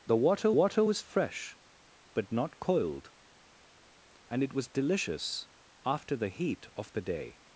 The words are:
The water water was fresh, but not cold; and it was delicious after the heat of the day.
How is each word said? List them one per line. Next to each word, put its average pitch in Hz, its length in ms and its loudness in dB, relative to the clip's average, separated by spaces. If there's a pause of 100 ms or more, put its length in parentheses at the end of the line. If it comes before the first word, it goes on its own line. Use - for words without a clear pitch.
The 113 100 6
water 185 340 4
water 202 340 4
was 214 180 2
fresh, - 560 -4 (560)
but 107 180 -2
not 123 280 -2
cold; 90 520 -2 (1160)
and 123 120 -2
it 135 120 -4
was 135 140 -4
delicious 139 800 -4 (360)
after 143 320 -2
the 110 140 -2
heat - 460 -6
of - 180 -10
the 107 80 -4
day. 78 400 -8 (140)